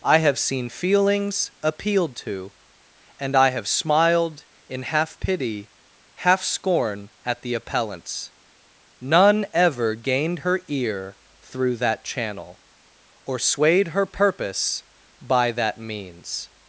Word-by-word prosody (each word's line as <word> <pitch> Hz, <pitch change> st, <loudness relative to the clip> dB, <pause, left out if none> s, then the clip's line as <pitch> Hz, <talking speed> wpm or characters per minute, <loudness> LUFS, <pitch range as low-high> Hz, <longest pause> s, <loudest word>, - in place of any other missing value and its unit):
I -, -, +7 dB
have 145 Hz, -4 st, +3 dB
seen 125 Hz, -2 st, -1 dB
feelings 200 Hz, +5 st, +1 dB
appealed 165 Hz, -1 st, 0 dB
to, 95 Hz, -1 st, -8 dB, 0.7 s
and 135 Hz, 0 st, -3 dB
I 135 Hz, 0 st, +7 dB
have 120 Hz, -5 st, -5 dB
smiled 160 Hz, +2 st, +2 dB, 0.2 s
in 130 Hz, 0 st, -7 dB
half 155 Hz, +5 st, -1 dB
pity, 115 Hz, -, -4 dB, 0.4 s
half 185 Hz, +1 st, +3 dB
scorn 110 Hz, -, -1 dB
at 120 Hz, 0 st, -3 dB
the 125 Hz, -1 st, -4 dB
appellants. 110 Hz, -5 st, -4 dB, 0.7 s
None 195 Hz, +10 st, +5 dB
ever 135 Hz, -11 st, +2 dB
gained 135 Hz, +9 st, -1 dB
her 180 Hz, +1 st, 0 dB
ear 105 Hz, -9 st, -4 dB, 0.2 s
through 125 Hz, -2 st, -2 dB
that 115 Hz, -2 st, -1 dB
channel, 110 Hz, -6 st, -6 dB, 0.6 s
or 130 Hz, -2 st, -4 dB
swayed 165 Hz, +8 st, +4 dB
her 195 Hz, +3 st, +1 dB
purpose 185 Hz, -, 0 dB, 0.4 s
by 125 Hz, -2 st, +2 dB
that 110 Hz, -3 st, -1 dB
means. 100 Hz, -6 st, -8 dB
135 Hz, 120 wpm, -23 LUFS, 115-170 Hz, 0.7 s, I